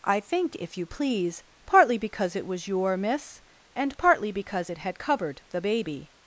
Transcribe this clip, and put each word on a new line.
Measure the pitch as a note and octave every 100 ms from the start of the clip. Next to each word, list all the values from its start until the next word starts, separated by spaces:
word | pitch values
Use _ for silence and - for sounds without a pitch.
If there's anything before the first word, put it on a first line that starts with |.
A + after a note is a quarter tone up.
I | - G3+
think, | - F4 E4+
if | - E3+ -
you |
please, | E3+ - C#4+ A3 F3 E3+ - -
partly | - F#4+ C4 A#3
because | G#3+ - F#3
it | F3+ F3+
was | F3+ G3
your, | F#3+ F#3+ F#3+
miss, | G#3 C#4+ - - - - -
and | - C#4 -
partly | F4+ E4 G#3+
because | G3+ - F#3+ F3
it | E3
had | F#3+ -
covered | - C4+ E3 C#3 -
the | F3+
baby." | G3 A3+ E3+ C#3 - -